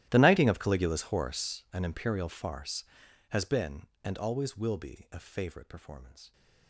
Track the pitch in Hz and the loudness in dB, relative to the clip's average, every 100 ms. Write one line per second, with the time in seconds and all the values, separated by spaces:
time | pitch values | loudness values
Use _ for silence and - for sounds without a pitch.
0 | _ 120 147 190 127 95 101 95 87 80 | _ 8 8 8 6 4 2 2 2 0
1 | - 98 64 - - - _ 92 90 80 | -2 -2 -2 -6 -8 -10 _ -6 -6 -4
2 | 120 101 85 - 87 69 69 - - - | -4 -4 -4 -6 -8 -8 -10 -10 -12 -20
3 | - _ _ 107 90 131 80 69 - _ | -20 _ _ -4 0 -2 -2 -8 -16 _
4 | 98 95 107 127 139 - 113 98 73 - | -8 -4 -4 -2 -4 -4 -4 -4 -8 -14
5 | - 80 - - 90 71 64 82 - 71 | -16 -18 -10 -8 -8 -10 -16 -18 -16 -16
6 | 65 - - _ _ _ | -18 -20 -20 _ _ _